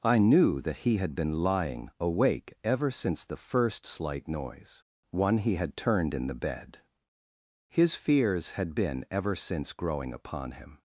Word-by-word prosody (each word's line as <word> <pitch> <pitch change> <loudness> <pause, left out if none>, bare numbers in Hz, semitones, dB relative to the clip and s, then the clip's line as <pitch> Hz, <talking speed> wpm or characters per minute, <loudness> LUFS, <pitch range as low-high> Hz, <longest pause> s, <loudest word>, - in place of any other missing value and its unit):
I 120 +1 +6
knew 105 -9 +7
that - - -4
he 115 -3 +2
had 95 -6 -2
been 80 +2 -1
lying 85 -10 -1
awake 85 0 +1
ever 140 +3 +2
since 130 - -2
the - - -9
first 120 -3 0
slight 75 -3 -5
noise, 75 -6 -8 0.3
one 95 +5 +3
he 110 -1 +1
had 85 -4 -4
turned 85 -11 +1
in 65 -1 -3
the 70 - -3
bed. - - -7 0.9
His 170 -1 +4
fears 110 - +2
had 90 -5 -4
been 65 -3 -1
ever 100 +1 -1
since 85 -5 -4
growing 75 -7 -4
upon 60 +1 -8
him. - - -17
85 Hz, 165 wpm, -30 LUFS, 70-105 Hz, 0.9 s, knew